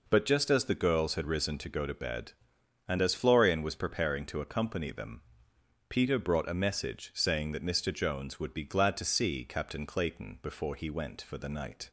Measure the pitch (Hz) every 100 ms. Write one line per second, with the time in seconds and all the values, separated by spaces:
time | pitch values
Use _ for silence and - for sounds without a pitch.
0 | _ 107 - 143 - 135 - 98 90 82
1 | 80 - 78 78 - 73 78 76 71 71
2 | 62 58 58 _ _ _ _ _ - 92
3 | 92 - 123 123 104 82 78 - 90 -
4 | 80 71 76 78 73 113 113 - 73 52
5 | 55 57 - - _ _ _ _ _ 127
6 | 127 131 90 82 78 87 98 - 65 57
7 | - - - 78 76 73 85 87 - 82
8 | 82 69 67 - 76 - 71 95 98 -
9 | 90 - 110 67 62 80 73 73 73 -
10 | 85 - 52 - 76 - 73 71 80 76
11 | 71 - - 71 69 73 64 - -